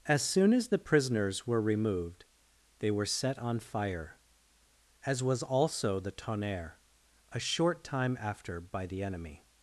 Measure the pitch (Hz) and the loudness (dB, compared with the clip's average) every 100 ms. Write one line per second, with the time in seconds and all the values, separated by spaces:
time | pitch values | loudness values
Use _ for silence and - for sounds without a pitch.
0 | - 147 - 190 202 247 226 208 - 151 | 2 2 4 4 6 6 4 -2 4 4
1 | 127 113 98 95 - 117 107 107 110 92 | 4 2 2 0 0 2 2 2 2 0
2 | 85 85 - _ _ _ _ _ 110 104 | -4 -10 -20 _ _ _ _ _ -2 0
3 | 104 - 131 135 120 117 - 107 104 87 | -2 -2 -2 -2 -4 -4 -4 -4 -2 -4
4 | 78 - _ _ _ _ _ _ _ _ | -8 -16 _ _ _ _ _ _ _ _
5 | - 131 127 127 160 131 156 - 110 95 | -6 -2 0 0 0 2 2 0 0 0
6 | 98 - - 107 101 95 80 - _ _ | -4 -8 -6 -4 -2 -4 -6 -14 _ _
7 | _ _ _ 120 - - 165 170 - 135 | _ _ _ -8 -4 0 0 0 -6 -2
8 | 127 127 107 - - 85 87 98 92 95 | -2 -2 -6 -8 -10 -10 -8 -8 -6 -6
9 | 98 87 82 76 _ _ | -6 -6 -10 -14 _ _